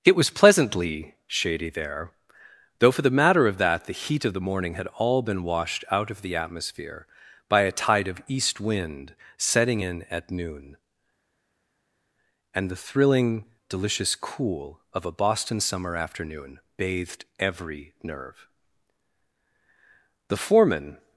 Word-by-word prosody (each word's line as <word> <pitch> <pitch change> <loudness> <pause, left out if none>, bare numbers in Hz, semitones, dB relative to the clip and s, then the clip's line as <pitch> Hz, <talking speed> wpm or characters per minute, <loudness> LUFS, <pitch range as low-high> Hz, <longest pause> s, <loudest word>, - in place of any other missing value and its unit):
It 370 +1 +8
was - - +3
pleasantly 100 - +5
shady 80 0 -2
there, - - -7 0.7
though 120 +1 +8
for 130 - -3
the 135 - +4
matter 160 +7 +6
of 100 -3 0
that - - +2
the - - -8
heat 150 0 -3
of 105 - 0
the 95 - -6
morning 95 -2 -4
had - - -7
all 125 +4 +2
been 100 -6 -4
washed 85 -1 -3
out 100 +3 0
of 105 -2 -11
the 90 -2 -6
atmosphere 80 0 -7 0.4
by 105 -1 +5
a 95 -1 +1
tide 105 0 +2
of 95 0 -9
east 135 -1 0
wind 90 -10 -5 0.2
setting 120 -1 +3
in 90 -4 -6
at 85 +1 -8
noon, 75 -6 -10 1.8
and 95 0 -2
the 90 - -8
thrilling, 125 -3 +2 0.2
delicious 100 +2 -1
cool - - -7
of - - -6
a - - -5
Boston 110 - -1
summer 90 -3 -2
afternoon 75 -4 -9 0.2
bathed 90 -1 -5
every 85 -6 -5
nerve. - - -13 1.8
The - - -1
foreman 80 - +3
95 Hz, 140 wpm, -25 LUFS, 85-115 Hz, 1.8 s, It